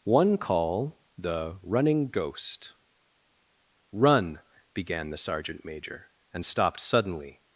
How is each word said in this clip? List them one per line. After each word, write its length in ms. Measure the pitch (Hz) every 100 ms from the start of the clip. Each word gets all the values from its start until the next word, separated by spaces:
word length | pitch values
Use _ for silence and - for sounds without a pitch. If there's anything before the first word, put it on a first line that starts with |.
"One 360 | 101 123 190 202
call 580 | - 87 82 92 143 - _
the 440 | - 87 82 80 95
Running 460 | 92 113 151 151 135
Ghost." 680 | 104 76 - - - - _ _ _ _ _ _ _ _ _ _ _ _
"Run," 480 | 101 139 139 87 73 _ _ _
began 380 | - 87 82 78
the 80 | 76
sergeant 460 | - 80 76 78
major, 480 | 82 78 - - - _ _
and 140 | 92
stopped 360 | 87 - 90 -
suddenly. 600 | - 120 101 82 71 - _